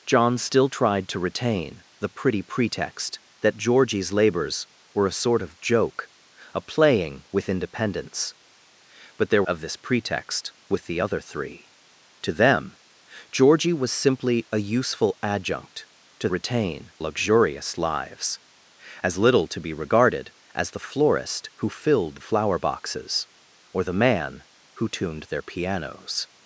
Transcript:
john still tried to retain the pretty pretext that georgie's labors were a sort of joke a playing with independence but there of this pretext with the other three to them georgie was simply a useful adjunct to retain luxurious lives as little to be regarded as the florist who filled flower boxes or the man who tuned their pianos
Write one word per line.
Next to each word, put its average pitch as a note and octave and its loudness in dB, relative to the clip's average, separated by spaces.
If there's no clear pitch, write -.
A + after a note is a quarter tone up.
john A#2+ 4
still C3 4
tried G2+ 2
to G2+ -4
retain F2+ -4
the G2+ -4
pretty A2 -2
pretext - -4
that G#2+ 2
georgie's A2 2
labors F2+ 2
were G2+ 4
a F#2 0
sort A#2+ 0
of F2+ -12
joke A2 0
a - -4
playing F2+ 2
with F#2+ -2
independence F2+ -4
but G#2+ 0
there G2+ 4
of F2 -2
this D#2+ -8
pretext - -4
with F#2+ -2
the E2 -4
other F#2+ -2
three - -12
to F#2 -4
them F#2+ 4
georgie D#3 6
was C3 -2
simply B2 0
a A2 0
useful G#2+ -2
adjunct F#2+ -6
to A2 -2
retain F2+ -4
luxurious D#2+ 0
lives D#2 -4
as F2+ -2
little G#2+ 4
to - -10
be D#2+ -8
regarded D#2 2
as F2+ -4
the - -10
florist B2 -2
who G#2+ -4
filled F2 0
flower G#2 0
boxes - -4
or F#2 0
the F2+ -2
man D#2 0
who A2+ -4
tuned D#2 -6
their D2 -6
pianos - -6